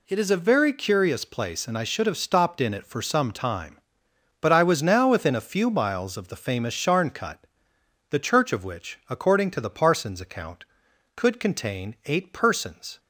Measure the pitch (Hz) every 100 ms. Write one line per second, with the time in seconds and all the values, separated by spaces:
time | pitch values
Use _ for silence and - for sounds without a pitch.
0 | _ 196 196 190 175 269 302 277 - 202
1 | 185 117 - - 98 82 - 113 113 -
2 | 220 165 - 185 170 - 120 101 - -
3 | - 156 127 - 127 98 78 - _ _
4 | _ _ _ _ 160 165 175 160 165 226
5 | 262 226 147 120 - 185 240 196 104 95
6 | 95 98 90 - - 123 117 - - 180
7 | 165 - 78 80 _ _ _ _ _ _
8 | _ 147 - 247 247 107 95 85 - -
9 | _ 127 185 196 196 165 107 - 160 160
10 | 110 92 92 - 82 87 - _ _ _
11 | _ - 240 233 214 151 110 98 98 -
12 | - 160 190 - 233 - 92 - - -